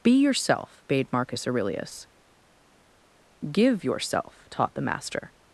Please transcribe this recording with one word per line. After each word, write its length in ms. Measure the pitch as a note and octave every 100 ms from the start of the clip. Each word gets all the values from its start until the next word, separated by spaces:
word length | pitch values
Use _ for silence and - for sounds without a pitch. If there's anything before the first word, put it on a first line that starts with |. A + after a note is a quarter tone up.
"Be 160 | A#3 C4
yourself," 640 | C#4 B3+ - C3+ - - -
bade 240 | C3+ C3
Marcus 360 | B2 B2 A#2 C3+
Aurelius. 600 | B2 G2 - - - - _ _ _ _ _ _ _ _ _ _ _ _ _ D#3
"Give 320 | D3 B3 G#3+
yourself," 680 | C3 - - - - - -
taught 260 | - B2
the 60 | C3+
Master. 500 | C#3 - - - - _ _